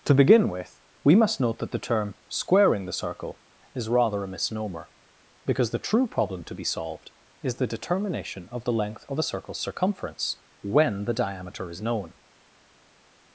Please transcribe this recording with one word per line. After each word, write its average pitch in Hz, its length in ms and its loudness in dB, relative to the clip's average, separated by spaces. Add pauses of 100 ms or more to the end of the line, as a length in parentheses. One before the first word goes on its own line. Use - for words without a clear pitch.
To 139 100 6
begin 143 340 8
with, 90 300 -8 (240)
we 143 100 8
must 214 260 4
note 117 200 2
that 113 100 -4
the - 80 -4
term 107 380 -2 (120)
'squaring 156 600 2
the 90 100 -8
circle' 87 420 -6 (360)
is 117 120 -4
rather 110 360 2
a 95 40 -6
misnomer; 95 640 -6 (560)
because 123 240 0
the - 80 -4
true 240 300 2
problem 92 380 -2
to - 100 -10
be 87 80 -10
solved 82 480 -6 (320)
is 127 140 -2
the 127 100 0
determination 120 840 -4
of 123 120 -6
the 120 100 0
length 110 340 -2
of 139 100 -4
a 160 80 -2
circle's - 340 -8
circumference - 760 -4 (240)
when 104 460 2
the 117 80 0
diameter 95 540 -4
is 85 140 -10
known. 107 320 -4 (1200)